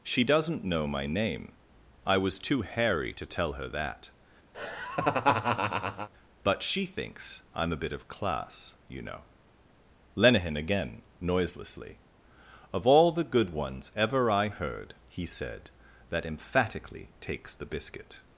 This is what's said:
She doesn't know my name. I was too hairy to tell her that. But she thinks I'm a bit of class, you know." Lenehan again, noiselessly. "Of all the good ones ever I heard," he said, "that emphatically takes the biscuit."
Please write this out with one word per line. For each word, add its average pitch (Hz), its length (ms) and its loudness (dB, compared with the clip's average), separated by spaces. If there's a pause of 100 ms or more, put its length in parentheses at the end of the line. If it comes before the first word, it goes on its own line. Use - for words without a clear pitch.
She - 200 2
doesn't 151 400 2
know 82 240 0
my 71 180 -2
name. 76 480 -4 (520)
I 98 120 4
was 95 220 2
too 131 240 0
hairy 90 500 0
to - 120 -8
tell 80 280 -2
her 69 160 -8
that. 71 420 -6 (2250)
But 98 180 2
she - 240 0
thinks - 560 -10 (120)
I'm 85 180 0
a 76 100 -2
bit 76 100 -2
of 71 160 -10
class, - 680 -6 (120)
you 65 140 -10
know." 53 220 -10 (880)
Lenehan 98 420 6
again, 78 460 -2 (180)
noiselessly. 87 800 -2 (720)
"Of 92 140 0
all 156 240 10
the 160 140 -2
good 117 260 2
ones 67 460 -4
ever 117 340 2
I 104 200 2
heard," 62 440 -8 (140)
he 87 180 -8
said, - 460 -8 (380)
"that 82 160 -2
emphatically 87 840 -2 (100)
takes - 360 -8
the 67 100 -10
biscuit." - 560 -8 (160)